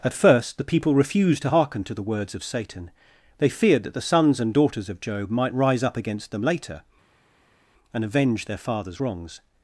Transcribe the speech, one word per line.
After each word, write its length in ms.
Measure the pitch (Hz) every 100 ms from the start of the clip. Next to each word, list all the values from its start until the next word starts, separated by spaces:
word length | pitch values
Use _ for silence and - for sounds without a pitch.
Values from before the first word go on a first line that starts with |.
At 100 | 127
first 440 | - 156 123 - -
the 60 |
people 320 | - 165 156
refused 480 | 139 139 202 185 147
to 80 | 135
hearken 360 | 160 147 107
to 100 | 98
the 80 | 110
words 320 | 101 107 101
of 100 | 95
Satan. 460 | - 123 104 95 87 _ _ _ _ _
They 100 | 143
feared 340 | - 226 131
that 100 | 95
the 80 | 131
sons 380 | - 170 156 131
and 120 | 113
daughters 360 | 135 147 113 98
of 120 | 87
Job 300 | - 101 98
might 240 | 117 127
rise 280 | 123 135 127
up 140 | 123 123
against 340 | 110 104 -
them 120 | 107
later, 400 | 127 175 - 76 _ _ _ _ _ _ _ _ _ _ _
and 120 | 117
avenge 420 | 110 135 135 107 -
their 120 | 101
father's 440 | - 110 95 87
wrongs. 400 | 131 87 85 - _ _